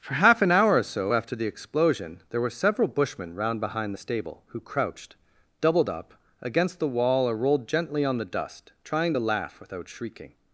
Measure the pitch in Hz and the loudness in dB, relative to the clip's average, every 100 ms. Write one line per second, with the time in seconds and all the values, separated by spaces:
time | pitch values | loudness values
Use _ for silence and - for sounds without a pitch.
0 | - 135 202 226 190 180 214 147 101 107 | -6 4 6 6 4 6 6 4 2 -4
1 | 95 117 - 113 110 - - 151 165 - | 0 0 -2 -4 -4 -6 -6 2 2 2
2 | 85 82 _ 120 120 - 196 214 190 143 | -6 -12 _ -2 -2 2 0 2 0 2
3 | 139 - 85 87 110 113 107 110 107 98 | 0 -2 -10 -4 -2 -2 -2 -4 -4 -6
4 | - 117 82 76 _ 117 - 143 104 - | -4 -6 -6 -14 _ -12 -4 -2 -2 -6
5 | - - _ _ _ _ 160 170 117 85 | -20 -20 _ _ _ _ 2 2 0 -4
6 | - _ _ _ 127 135 180 - 151 120 | -12 _ _ _ -2 0 0 -2 -2 0
7 | 123 131 127 110 135 147 117 156 147 147 | 2 2 2 0 2 0 0 -2 -2 -2
8 | 139 123 101 98 73 - _ _ - 156 | 0 -2 -2 -4 -6 -12 _ _ -4 -2
9 | 170 135 113 107 76 - 95 92 85 - | 0 0 0 -2 -4 -12 -12 -10 -10 -10
10 | 117 - 76 _ _ | -10 -10 -20 _ _